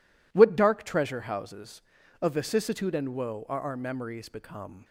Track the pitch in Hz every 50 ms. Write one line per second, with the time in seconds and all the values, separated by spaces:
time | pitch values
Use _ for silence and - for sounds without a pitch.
0 | _ _ _ _ _ _ _ 175 220 220 175 147 208 208 220 214 - - - 170
1 | 143 123 131 120 104 117 107 101 - - 101 104 104 110 - - _ _ _ _
2 | _ _ _ _ - 170 135 151 139 - - 220 - - 214 - 196 190 165 151
3 | 139 131 123 131 127 117 110 104 - - 135 139 - 143 135 127 127 127 131 131
4 | 123 113 117 113 110 - - 110 - - - 104 98 95 92 92 101 _